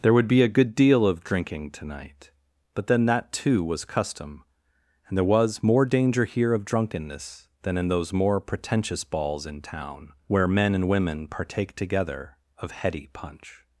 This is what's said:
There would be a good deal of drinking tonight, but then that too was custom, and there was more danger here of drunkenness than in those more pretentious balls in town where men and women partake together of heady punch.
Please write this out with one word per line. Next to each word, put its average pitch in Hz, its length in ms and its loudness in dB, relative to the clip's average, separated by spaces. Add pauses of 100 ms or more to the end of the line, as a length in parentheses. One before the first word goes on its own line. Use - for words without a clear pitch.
There 113 120 6
would 120 140 4
be 123 140 4
a 123 60 6
good 110 260 2
deal 135 320 6
of 87 180 0
drinking 80 480 -4
tonight, 71 600 -14 (420)
but 101 140 -6
then 120 180 4
that 120 260 0
too 117 320 0
was 82 220 -4
custom, 73 580 -6 (640)
and 95 100 -2
there 92 140 2
was 110 300 2
more 117 240 4
danger 127 400 2
here 117 280 0
of 104 120 -2
drunkenness 85 840 -6 (120)
than 92 160 -2
in 90 100 0
those 87 240 0
more 98 300 2
pretentious - 600 -4
balls 73 420 -6
in 73 160 -12
town 73 520 -12 (120)
where 98 220 4
men 101 260 2
and 92 160 0
women 82 380 0
partake - 480 -6
together 87 600 -6 (200)
of 87 140 -10
heady 82 420 -6
punch. - 500 -18 (160)